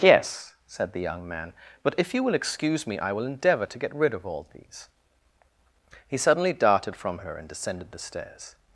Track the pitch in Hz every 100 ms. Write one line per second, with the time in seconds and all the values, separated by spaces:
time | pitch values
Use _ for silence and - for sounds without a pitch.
0 | 190 117 - - - _ _ - 92 92
1 | 87 85 87 85 85 - - - 143 -
2 | 175 254 262 170 - - 156 156 117 98
3 | 92 101 127 139 185 147 98 123 139 147
4 | 151 104 95 78 - - - - - _
5 | _ _ _ _ _ _ _ _ _ -
6 | _ 131 - 170 185 156 110 98 - 90
7 | 98 87 85 78 78 76 - 92 90 87
8 | - 87 - - - _ _